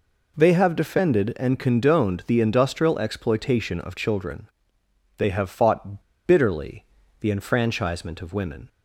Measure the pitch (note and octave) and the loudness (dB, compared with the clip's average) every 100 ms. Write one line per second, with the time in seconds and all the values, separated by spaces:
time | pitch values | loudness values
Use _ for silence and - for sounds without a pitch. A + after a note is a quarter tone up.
0 | _ _ _ - E3 F3 F#3 D#3 D#3 - | _ _ _ 4 4 6 4 2 -2 0
1 | F#3 G#2+ G#2 - B2+ C3 C3 A#2+ C3+ E3 | 2 2 0 -2 -2 0 2 2 4 4
2 | G2+ F2+ - A#2 A2 B2 C3+ - D#3+ C3+ | 2 -2 0 2 2 2 0 0 -2 0
3 | A2 - - A2 - B2 - F2 - - | -6 -6 -2 -2 0 -2 -2 -8 -8 -6
4 | - G#2 F2+ E2+ - _ _ _ _ _ | -4 -4 -6 -12 -16 _ _ _ _ _
5 | _ - G#2+ G2 F#2+ - A2+ G2+ G2 G2+ | _ -4 -2 -2 -6 2 2 2 -6 -16
6 | _ _ - F3 A#2 D#2+ - - _ _ | _ _ 2 4 4 -2 -8 -14 _ _
7 | _ _ G#2+ G2 - B2+ A#2 - F2+ F2 | _ _ -4 -2 0 0 0 -2 -4 -4
8 | F2+ E2 E2+ G2+ F2+ C#2 B2+ _ | -10 -12 -8 -6 -6 -10 -18 _